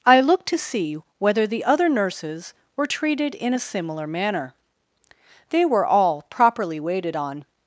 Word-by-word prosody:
I 255 +1 +10
looked 345 +8 +3
to 340 - 0
see 175 - -4 0.2
whether 210 +2 +3
the 225 +2 -4
other 300 +7 +4
nurses 180 - -3 0.2
were 290 +2 -1
treated 295 -2 -1
in 240 +1 -2
a 255 - 0
similar 160 -9 -6
manner. 170 -6 -3 1.0
They 345 +1 +3
were 225 -11 +2
all 175 -7 +3
properly 225 -9 +2
waited 170 +1 -4
on. 145 -1 -6
205 Hz, 155 wpm, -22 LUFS, 160-260 Hz, 1.0 s, I